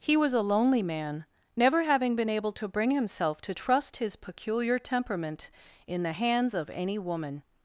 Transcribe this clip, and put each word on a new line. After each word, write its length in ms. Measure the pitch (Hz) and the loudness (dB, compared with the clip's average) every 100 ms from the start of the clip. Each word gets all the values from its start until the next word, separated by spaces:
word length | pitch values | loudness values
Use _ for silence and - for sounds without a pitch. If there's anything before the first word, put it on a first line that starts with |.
He 140 | - 302 | 4 4
was 160 | 294 | 4
a 80 | 247 | 2
lonely 400 | 202 202 247 254 | 2 4 4 4
man, 440 | 180 156 151 151 - _ _ | 0 -2 -4 -6 -10 _ _
never 280 | - 247 320 | 2 4 4
having 320 | 320 269 247 | 2 2 2
been 140 | 233 220 | 0 0
able 240 | 214 214 | 0 -2
to 140 | 208 202 | -4 -4
bring 220 | 214 233 | 0 2
himself 500 | 277 220 - 160 151 | 2 0 0 0 0
to 120 | - | -6
trust 460 | 190 - 262 - - | -6 2 2 2 -6
his 180 | 214 | -6
peculiar 640 | - - - - 226 233 247 | -6 -14 -10 -4 -2 0 -2
temperament 720 | - 247 247 185 160 156 - - - - - | 0 -2 -2 -4 -4 -8 -14 -20 -20 -20 -6
in 160 | 175 | -2
the 100 | 170 | -2
hands 420 | 160 233 240 247 | 0 0 2 0
of 160 | 202 151 | -2 -4
any 280 | - 180 214 | -4 -4 -4
woman. 460 | 175 165 151 143 _ _ | -4 -4 -6 -8 _ _